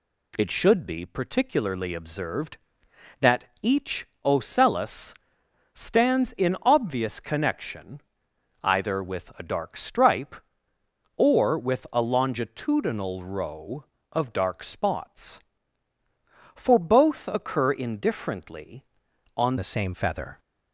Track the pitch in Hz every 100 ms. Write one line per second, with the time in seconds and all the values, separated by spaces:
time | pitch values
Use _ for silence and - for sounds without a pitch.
0 | _ _ _ - 101 - 180 208 92 82
1 | 90 - 123 - 262 151 104 92 92 85
2 | 80 82 85 104 156 - _ _ _ _
3 | - _ 131 123 - _ 220 277 - -
4 | - _ 139 139 - - 262 90 101 -
5 | - - _ _ _ _ _ - - 226
6 | 247 262 254 - 175 185 247 294 208 131
7 | 110 - - 147 147 - - 82 78 143
8 | _ _ _ _ _ _ 98 95 101 98
9 | 90 92 - - 87 90 82 - - -
10 | 254 147 147 - _ _ _ _ _ _
11 | _ - 285 220 107 156 123 127 - 120
12 | 117 127 131 117 113 - - 294 208 110
13 | 95 92 90 98 82 78 80 139 - _
14 | _ 160 131 101 92 90 - - 202 110
15 | - - - - _ _ _ _ _ _
16 | _ _ _ _ - - - 233 165 233
17 | 311 - - - - 156 131 - 123 107
18 | 123 - - 101 - 82 76 127 _ _
19 | _ _ _ - 123 127 92 117 95 92
20 | 90 82 69 - _ _ _